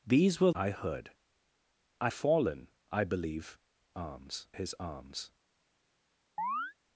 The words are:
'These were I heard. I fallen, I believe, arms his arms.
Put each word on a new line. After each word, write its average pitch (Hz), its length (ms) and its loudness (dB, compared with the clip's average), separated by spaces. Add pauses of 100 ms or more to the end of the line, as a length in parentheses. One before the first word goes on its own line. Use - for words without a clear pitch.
'These 165 360 6
were 180 120 8
I 98 180 0
heard. 76 400 -6 (880)
I 117 120 0
fallen, 113 560 2 (220)
I 104 140 2
believe, 82 540 -4 (360)
arms 69 560 -10
his - 280 -6
arms. 69 520 -10 (1700)